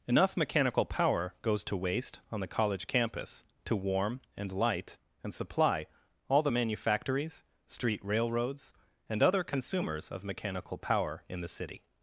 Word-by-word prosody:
Enough - - +5
mechanical - - +3
power 90 +1 +1
goes 105 -3 +1
to 100 - -1
waste 95 +7 -2
on 110 - -3
the 95 - -3
college 100 -1 0
campus 120 -2 0 0.2
to - - +1
warm 100 +5 0
and 100 -2 -5
light 95 +1 0 0.3
and - - -5
supply - - +2 0.4
all 140 +2 +6
the 145 -2 +1
manufactories, 120 +5 0 0.2
street 115 -5 -1
railroads 120 +6 0 0.4
and 110 -1 -1
other 185 0 +6
consumers 135 - -2
of 95 - -7
mechanical 95 -1 -5
power - - 0
in 90 -1 -6
the 85 - -6
city. - - -7
110 Hz, 150 wpm, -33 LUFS, 95-125 Hz, 0.4 s, all